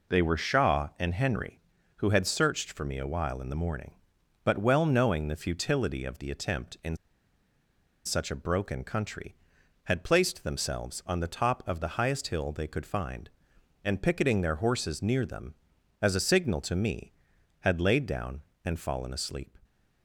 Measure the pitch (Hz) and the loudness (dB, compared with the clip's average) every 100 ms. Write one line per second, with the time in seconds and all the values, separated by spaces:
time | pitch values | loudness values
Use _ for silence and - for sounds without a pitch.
0 | _ 90 82 80 - 135 127 73 73 - | _ 2 4 2 2 4 4 2 0 -2
1 | 87 90 135 113 - _ _ _ _ _ | -2 0 0 0 -4 _ _ _ _ _
2 | 104 104 92 - 156 - - - 73 67 | 2 4 2 2 0 0 -8 -6 -6 -4
3 | 67 85 76 65 64 76 85 73 - - | -4 -2 -2 -4 -4 -2 -2 -4 -10 -18
4 | _ _ _ _ - 101 110 143 165 123 | _ _ _ _ 0 2 4 4 4 4
5 | 123 80 76 78 - 85 - 143 98 67 | 4 2 -2 -4 -4 -4 -2 0 0 -2
6 | 65 67 69 69 - 76 62 - 82 82 | -6 -6 -8 -6 -4 -4 -6 -10 -6 -6
7 | _ _ _ _ _ _ _ _ _ _ | _ _ _ _ _ _ _ _ _ _
8 | - 85 - 71 85 90 98 67 65 110 | -4 -2 -2 -6 0 0 0 -6 -4 -4
9 | 104 - - _ _ _ _ _ - 90 | -4 -8 -14 _ _ _ _ _ -2 -2
10 | - 170 185 - - 71 - 64 60 - | 4 4 4 -2 -6 -4 -4 -4 -6 -10
11 | - 87 85 - 120 127 - 85 82 - | -4 -2 -2 0 0 0 -4 -4 -4 -2
12 | 123 139 - 85 71 78 78 82 - 104 | -2 -2 -4 -2 -2 -4 -4 -6 -4 -4
13 | 71 62 - _ _ _ _ _ 101 95 | -4 -8 -14 _ _ _ _ _ -2 2
14 | 170 175 143 104 85 78 113 123 - 76 | 2 2 2 4 2 2 2 0 -2 -2
15 | 98 131 101 55 58 - _ _ _ _ | 0 0 -2 -8 -12 -16 _ _ _ _
16 | 101 95 - 190 160 78 - 85 107 65 | 2 2 4 4 4 -2 0 0 0 -2
17 | - _ _ _ _ _ 98 85 92 135 | -10 _ _ _ _ _ 2 4 4 4
18 | 110 67 60 67 - _ 87 82 - 67 | 2 -4 -4 -8 -14 _ -4 -2 -2 -4
19 | 64 65 - 69 - _ _ _ _ _ | -4 -6 -6 -8 -10 _ _ _ _ _